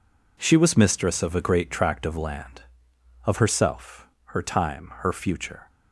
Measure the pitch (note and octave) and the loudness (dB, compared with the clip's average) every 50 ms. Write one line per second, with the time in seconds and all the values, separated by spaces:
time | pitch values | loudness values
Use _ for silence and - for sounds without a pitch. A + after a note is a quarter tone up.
0 | _ _ _ _ _ _ _ _ - - E3 D#3+ E3+ E3 - - G#2+ F2+ - - | _ _ _ _ _ _ _ _ 2 4 4 6 6 4 6 4 4 4 4 -2
1 | - F2+ - - F#2+ E2 D#2 F2+ E2+ - F#2 F2 E2+ - - - F#2 D#2+ D#2 - | -2 -4 -2 -2 -4 -2 -4 -4 0 2 0 0 0 -2 -2 -2 0 0 0 -4
2 | - E2 D#2 E2 D#2 D#2 D2 C#2+ - - - - - _ _ _ _ _ _ _ | -6 -6 -6 -6 -6 -8 -8 -10 -14 -18 -20 -20 -20 _ _ _ _ _ _ _
3 | _ _ _ - - A2+ F#2+ - A2+ G2+ - - G#2+ D#2 - - - - - - | _ _ _ -6 -4 -4 2 2 2 0 2 2 0 0 0 -6 -16 -20 -20 -20
4 | - _ _ _ _ - - F#2 E2+ - - G2+ F2 D#2 C#2 C#2+ E2 F#2 - - | -20 _ _ _ _ -8 -8 -6 -6 -2 -2 0 0 0 -4 -10 -16 -18 -16 -6
5 | - F#2 E2+ - - G2+ E2+ - - - - - - _ _ _ _ _ | -4 -4 -4 -4 -4 -6 -4 -4 -8 -14 -14 -20 -20 _ _ _ _ _